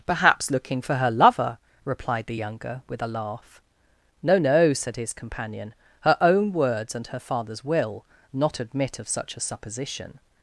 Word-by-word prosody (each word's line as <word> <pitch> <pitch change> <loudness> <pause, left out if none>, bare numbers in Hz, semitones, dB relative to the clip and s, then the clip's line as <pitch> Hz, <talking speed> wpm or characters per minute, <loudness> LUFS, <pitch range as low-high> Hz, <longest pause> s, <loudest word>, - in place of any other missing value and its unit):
"Perhaps 180 -3 +5
looking 130 -1 -2
for 150 - -2
her 130 -2 +2
lover," 120 - +5 0.3
replied 110 -2 -3
the 115 - -7
younger, 115 +3 -8
with - - -9
a 115 - -2
laugh. 110 -2 -9 0.6
"No, 190 +3 +6
no," 160 0 +6
said 125 -2 -3
his 115 -2 -5
companion; 110 -2 -10 0.3
"her 155 +1 +6
own 195 +4 +5
words 120 - -1
and 120 -1 -7
her 130 - -8
father's 115 -1 -6
will 140 -9 -1 0.3
not 145 +1 -1
admit 130 +2 -4
of - - -13
such - - -3
a - - -14
supposition. 125 +6 -7
125 Hz, 165 wpm, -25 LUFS, 115-150 Hz, 0.6 s, No